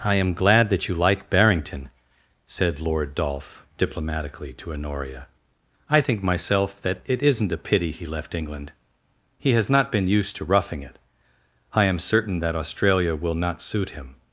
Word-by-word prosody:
I 100 -1 +2
am 95 -2 +2
glad 105 +6 +5
that 95 - +1
you 90 - -3
like 95 +4 +2
Barrington,' 80 -10 +3 0.6
said 85 -6 -1
Lord 80 -3 -2
Dolph, 70 -1 -5
diplomatically, 80 -1 -4
to 85 - -10
Honoria.' 70 -2 -8 0.6
I 155 0 +6
think 125 -8 -1
myself 100 +2 0
that 90 0 -2
it 130 0 -1
isn't 120 -9 +2
a 85 - -1
pity 85 -6 0
he 85 +2 -10
left 80 0 -7
England 75 -3 -7 0.7
He 135 - +2
has 115 -3 +2
not 140 0 +4
been 100 -6 +1
used 100 0 +1
to - - -7
roughing 95 -6 +1
it 70 - -18 0.7
I 110 -2 +4
am 95 -3 +1
certain 105 0 +1
that 85 0 -2
Australia 85 +2 +1
will 85 +2 -3
not 85 0 -3
suit 95 -3 -2
him. 65 0 -14
90 Hz, 170 wpm, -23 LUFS, 80-100 Hz, 0.7 s, I